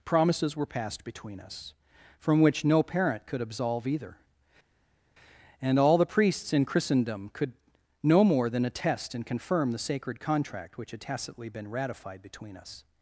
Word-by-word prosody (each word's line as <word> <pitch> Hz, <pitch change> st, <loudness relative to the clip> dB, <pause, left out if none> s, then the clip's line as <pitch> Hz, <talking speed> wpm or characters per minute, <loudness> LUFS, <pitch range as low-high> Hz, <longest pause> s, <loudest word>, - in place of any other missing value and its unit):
Promises 165 Hz, -2 st, +2 dB
were 145 Hz, -, -2 dB
passed 115 Hz, -6 st, -7 dB
between 110 Hz, -4 st, -13 dB
us, 95 Hz, -5 st, -13 dB, 0.5 s
from 155 Hz, 0 st, +3 dB
which 155 Hz, 0 st, +5 dB
no 155 Hz, +1 st, +6 dB
parent 175 Hz, -, -2 dB
could 135 Hz, -, -5 dB
absolve 120 Hz, +1 st, -4 dB
either; 150 Hz, +4 st, -5 dB, 1.4 s
and 130 Hz, +1 st, +2 dB
all 150 Hz, +5 st, +7 dB
the 175 Hz, -, +4 dB
priests 205 Hz, -7 st, +1 dB
in 140 Hz, -2 st, +4 dB
Christendom 120 Hz, -, -1 dB
could 145 Hz, -5 st, -4 dB, 0.5 s
no 165 Hz, +7 st, +7 dB
more 130 Hz, -, +4 dB
than 125 Hz, +1 st, -1 dB
attest 150 Hz, +2 st, -3 dB
and 115 Hz, -1 st, -6 dB
confirm 125 Hz, +3 st, -1 dB
the 115 Hz, -, -6 dB
sacred 130 Hz, -2 st, -5 dB
contract 150 Hz, -2 st, -4 dB
which -, -, -11 dB
had -, -, -12 dB
tacitly 115 Hz, -1 st, -8 dB
been 105 Hz, -1 st, -12 dB
ratified 115 Hz, -7 st, -7 dB
between 100 Hz, 0 st, -16 dB
us. 90 Hz, -2 st, -16 dB
130 Hz, 160 wpm, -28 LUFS, 115-155 Hz, 1.4 s, all